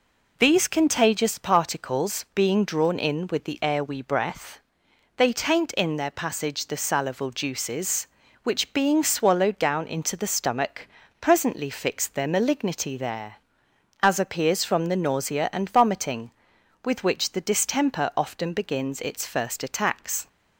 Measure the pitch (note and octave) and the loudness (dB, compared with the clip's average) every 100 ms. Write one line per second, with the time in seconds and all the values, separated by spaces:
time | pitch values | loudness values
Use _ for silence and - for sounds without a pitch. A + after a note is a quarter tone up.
0 | _ _ _ _ C4+ F4 - D#4+ D#4 - | _ _ _ _ 6 6 4 2 2 6
1 | A3 G#3+ A3+ - - F3+ E3 - - C3 | 4 4 0 -2 2 4 4 -8 -4 -2
2 | F#3 - - - F#3+ G3 G3 D#3 D#3+ F#3 | -2 -4 -4 2 4 4 2 2 2 2
3 | D#3 D3+ F3 D#3+ - D3 D3+ D3 C#3+ C#3 | -2 -2 -2 -4 -4 -4 -2 0 -2 -8
4 | C3 C3+ A2+ - - - _ _ _ _ | -2 -2 -2 -6 -18 -20 _ _ _ _
5 | _ - B3 A#3 - E4 E4 - E3+ D3+ | _ 0 0 2 2 2 2 0 -2 -2
6 | C#3+ - E3 - D3+ C#3 - D3 - D3 | -4 -6 -6 -4 -6 -6 -8 -6 0 0
7 | C3+ C3 C3+ A#2+ C#3 B2+ - B2+ F#3 - | -2 -4 -6 -4 -6 -6 -6 -6 -4 -4
8 | - _ _ _ B3 B3+ - C#4+ C#4 D#4 | -6 _ _ _ -4 -2 -2 0 2 2
9 | D4+ - G#3 F3+ G3 G3+ D3+ D3+ E3 D#3+ | 2 2 4 4 2 2 0 0 -4 -4
10 | - F3+ G3+ - C3+ A#2+ C#3 - - - | -4 -4 -4 -2 -2 -2 -4 -6 -20 -20
11 | _ _ - E4+ B3 - C#3+ - C#3 - | _ _ 4 4 4 -4 -8 -4 -4 -4
12 | - - C#3 F3+ B3 D4 G3 - D3 C3 | -6 -2 0 2 2 0 -2 -4 -6 -6
13 | B2+ A2 G#2+ - _ _ _ _ _ _ | -6 -6 -10 -16 _ _ _ _ _ _
14 | G3 F#3 F#3 E3+ D#3+ - - E3+ E3+ F#3 | 2 2 -2 0 2 2 0 0 0 0
15 | D#3 C3+ - D3 D#3 - G3 B3 A#3 F#3 | 0 0 -2 -2 -2 -4 2 4 4 2
16 | - A#2 A#2 _ _ _ _ _ B3 C4 | -4 -6 -10 _ _ _ _ _ -4 0
17 | F#3 - - F#3 F#3+ G#3 - C4 C#4+ F#3+ | 0 0 -4 -4 -2 -2 0 0 0 0
18 | D3 - D3+ - E3+ E3+ G#3 C3+ C3+ C#3 | 0 0 -2 -4 -4 -4 -2 -2 -2 -4
19 | C#3 - - - A#2+ - C3 - G3+ - | -8 -8 -6 -4 -4 -6 -8 -2 -2 -2
20 | - - - _ _ | -6 -8 -8 _ _